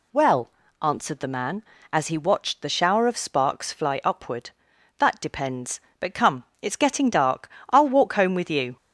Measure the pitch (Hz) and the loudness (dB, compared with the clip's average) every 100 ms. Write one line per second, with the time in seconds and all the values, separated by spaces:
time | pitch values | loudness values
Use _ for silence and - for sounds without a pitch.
0 | _ 269 302 143 113 _ _ _ 156 143 | _ 2 4 4 0 _ _ _ -2 -2
1 | - 143 131 131 127 196 _ - - 156 | -6 -8 -6 -4 -4 -6 _ -20 -4 -4
2 | 151 165 156 202 - - 147 - 175 208 | -2 -4 0 0 -2 -8 -6 0 2 2
3 | 240 233 - 143 135 - - - 151 139 | 0 -2 -4 0 0 -2 -12 -4 -4 -2
4 | 180 185 - 120 - _ _ _ _ _ | -2 -4 -8 -10 -10 _ _ _ _ _
5 | 285 - 156 - 135 127 123 - _ _ | 0 0 -10 -6 -6 -6 -8 -12 _ _
6 | 180 - 233 131 - _ 208 - 285 - | -10 0 0 0 -12 _ -10 0 0 2
7 | 262 175 131 - - - - 254 294 269 | 0 4 2 0 -10 -20 2 4 6 4
8 | 214 208 190 180 175 151 123 127 _ | 2 2 0 0 -2 -2 -4 -10 _